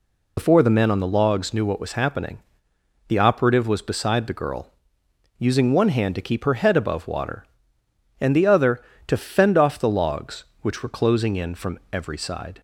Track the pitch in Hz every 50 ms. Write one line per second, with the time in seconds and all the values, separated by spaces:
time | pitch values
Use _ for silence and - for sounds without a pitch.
0 | _ _ _ _ _ _ _ - - 160 165 170 131 117 110 110 113 110 104 98
1 | 92 92 98 104 107 107 104 98 90 - - 110 110 101 98 - - - - 117
2 | 123 143 - - 85 - - - _ _ _ _ _ _ _ _ _ _ _ _
3 | _ - 113 98 101 117 120 - 127 120 120 127 113 113 107 95 - - 104 -
4 | - 107 110 120 113 107 90 - 82 71 65 62 - _ _ _ _ _ _ _
5 | _ _ _ _ _ _ _ _ 120 123 127 135 127 123 131 170 214 214 135 117
6 | 101 95 92 95 - - 117 110 - 139 135 117 190 220 196 147 104 98 82 78
7 | - - 78 71 69 - - - - _ _ _ _ _ _ _ _ _ _ _
8 | _ _ _ _ 139 135 139 156 185 202 208 175 139 123 120 - - _ _ _
9 | - - 143 120 - - - - 190 208 190 165 147 147 - - - 113 104 98
10 | 85 78 71 - - - - - - _ _ _ - 110 - - - 117 - -
11 | 120 113 120 113 113 110 101 92 87 85 87 - - 95 85 - _ _ - 92
12 | 80 - 73 - - - 90 78 71 82 95 -